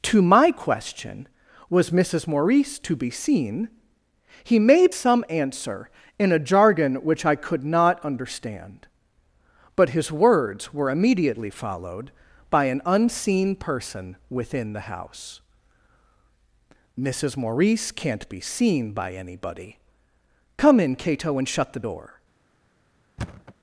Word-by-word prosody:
To 215 -3 +4
my 200 - +7
question, - - -7 0.4
Was 175 -1 +2
Missus 175 -2 0
Maurice 265 - +1
to 175 - -4
be 125 -5 -6
seen? 230 - -2 0.7
he 235 - +3
made 285 +12 +6
some 245 -3 +2
answer, 150 -5 -5 0.3
in 200 -3 +2
a 165 - +4
jargon 175 -4 +4
which 160 +4 -2
I 150 -1 +4
could 155 -1 -6
not 170 +2 +2
understand; 120 -7 -10 0.9
but 185 -2 +5
his 160 -1 -3
words 155 - +2
were 145 -2 -2
immediately 150 - 0
followed 95 +7 -11 0.4
by 145 -3 +3
an 130 +2 -3
unseen 195 -1 +1
person 100 - -8
within 120 -3 -6
the 105 -2 -11
house: - - -13 1.6
"Missus 135 +2 -4
Maurice 165 - 0
can't - - -7
be - - -13
seen 155 - -1
by 95 -2 -7
anybody. 90 -1 -13 0.8
Come 285 -4 +7
in, 135 -8 0
Cato, 145 +1 -3
and 130 - -3
shut - - -3
the - - -9
door." - - -12
160 Hz, 120 wpm, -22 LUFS, 130-200 Hz, 1.6 s, my